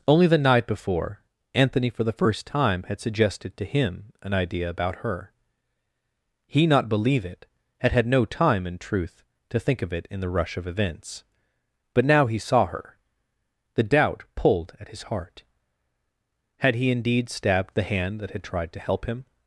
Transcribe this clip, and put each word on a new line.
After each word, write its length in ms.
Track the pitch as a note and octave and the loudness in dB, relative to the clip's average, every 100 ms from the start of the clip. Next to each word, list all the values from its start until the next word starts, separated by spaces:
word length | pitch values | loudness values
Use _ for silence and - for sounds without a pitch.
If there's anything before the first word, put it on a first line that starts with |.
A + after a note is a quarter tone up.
| - | 4
Only 200 | D#3+ F3 | 6 6
the 100 | D#3+ | 6
night 280 | C3+ A#2+ | 6 4
before, 560 | - G#2 - E2+ D#2+ G2+ _ _ _ | 2 -6 -2 -2 -2 -10 _ _ _
Anthony 360 | - C3 C3 B2 | 0 2 2 -2
for 140 | - | -2
the 100 | A2+ | -4
first 340 | - A2+ G#2 - | 0 0 0 -4
time 360 | D3 B2+ F2+ | 0 0 0
had 160 | - G#2 | -4 -6
suggested 560 | A#2 G2+ G#2 - G2 | -6 0 0 0 -14
to 100 | - | -10
him 480 | G2+ C#3+ A#2 F#2 G#2 _ | -4 -2 -2 -4 -16 _
an 100 | G2 | -4
idea 360 | G2 F2 F2+ F2 | -2 -2 -4 -6
about 280 | F2 F2+ - | -4 -6 -4
her. 340 | A#2+ F2 - _ _ _ _ _ _ _ _ _ _ _ _ | -6 -8 -10 _ _ _ _ _ _ _ _ _ _ _ _
He 180 | C#3+ | 2
not 240 | E3 C#3 A2+ | 4 4 2
believe 340 | G#2+ A2+ C#3 | 0 2 0
it 220 | F2+ F2+ - _ _ _ | -4 -14 -20 _ _ _
had 120 | B2 | 0
had 160 | B2 A#2 | 2 2
no 180 | C3 | 2
time 400 | A2 - E3+ G2+ | 0 0 2 2
in 120 | F2+ F2 | -2 -8
truth 460 | - G2+ E2 _ _ _ _ | -4 -2 -2 _ _ _ _
to 100 | A#2 | -2
think 220 | - B2+ | -2 -2
of 120 | F2 | -4
it 140 | E2+ - | -6 -8
in 100 | G2 | -8
the 100 | F#2 | -2
rush 260 | F2+ E2 - | -2 -2 -6
of 100 | F2 | -6
events. 580 | F2+ G2 D#2 - - _ _ _ _ _ _ _ | -2 -2 -4 -16 -18 _ _ _ _ _ _ _
But 100 | B2 | 0
now 220 | C3 D3+ B2+ | 4 4 4
he 120 | A2 | 0
saw 280 | - B2 F#2 | 2 2 2
her, 320 | - - _ _ _ _ _ _ _ _ | -4 -12 _ _ _ _ _ _ _ _
the 80 | - | -2
doubt 420 | A2 D3 A#2 - - | 2 2 2 -2 -12
pulled 380 | - D#3 F#2 - - | 0 2 2 -2 -14
at 80 | - | -18
his 160 | - | -16
heart. 400 | - G#2+ F2 - _ _ _ _ _ _ _ _ _ _ _ _ | -8 -8 -8 -18 _ _ _ _ _ _ _ _ _ _ _ _
Had 160 | C3+ | 0
he 160 | A#2 B2+ | 2 0
indeed 400 | B2 A#2 A#2+ A#2+ | 0 0 0 -2
stabbed 440 | - G#2 F#2 G2 | -4 0 0 0
the 80 | - | -4
hand 380 | G2 G2 F2+ G#2+ | -2 -2 -2 -6
that 120 | G2+ | -10
had 100 | G2 | -10
tried 300 | - F2+ E2 | -6 -6 -6
to 60 | G2 | -8
help 260 | - G2 - | -4 -4 -4
him? 200 | A#2+ C3 _ | -8 -12 _